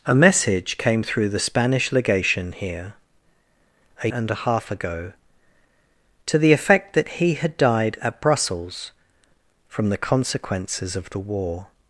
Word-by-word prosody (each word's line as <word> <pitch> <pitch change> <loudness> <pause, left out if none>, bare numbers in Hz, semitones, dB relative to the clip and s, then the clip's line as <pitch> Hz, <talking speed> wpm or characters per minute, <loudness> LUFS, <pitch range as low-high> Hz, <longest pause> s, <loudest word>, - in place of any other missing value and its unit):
A 125 - +4
message 130 - +5
came 115 -2 +1
through 110 -1 -1
the 100 0 -3
Spanish 125 +4 +1
Legation 95 -7 +1
here, 95 +1 -9 1.1
a - - 0
and 115 -1 -4
a - - 0
half 115 0 -2
ago, 85 -3 -7 1.1
to 160 - +2
the 155 0 +6
effect 195 +5 +4
that 155 - +2
he 170 -1 0
had 160 +2 -4
died 115 -5 +2
at 120 0 -5
Brussels 95 - -1 0.8
from 105 -2 -2
the 100 - -3
consequences 95 -8 -3
of 95 -1 -8
the 100 - -7
War. 95 -2 -6
110 Hz, 140 wpm, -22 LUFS, 95-130 Hz, 1.1 s, the